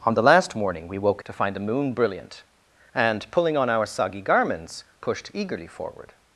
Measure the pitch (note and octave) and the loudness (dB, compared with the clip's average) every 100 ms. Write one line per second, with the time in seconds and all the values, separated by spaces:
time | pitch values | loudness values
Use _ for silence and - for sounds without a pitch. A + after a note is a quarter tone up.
0 | - A2 A#2+ F3 F3+ A2+ G2+ E2 E2+ G2 | 2 4 6 6 4 -4 -4 -4 -8 0
1 | G2+ G2 - - G2+ F#2+ G#2 B2+ C#3+ A#2 | 0 0 -6 -4 -4 -2 -2 -2 -2 0
2 | A2+ F2+ - - _ _ _ _ _ C3 | 0 0 -14 -20 _ _ _ _ _ 0
3 | A2+ A2 - - E3 D3+ B2 A2+ G#2 - | 2 2 0 0 2 2 2 2 0 -2
4 | F#2+ G2 G2 G#3+ G#3 F2 E2 - - _ | -4 -2 2 2 2 -4 -8 -16 -18 _
5 | - A2 - G3+ G3 G#2 E2+ - D#2+ - | -6 -6 -6 -8 -6 -8 -10 -10 -10 -10
6 | - _ _ | -20 _ _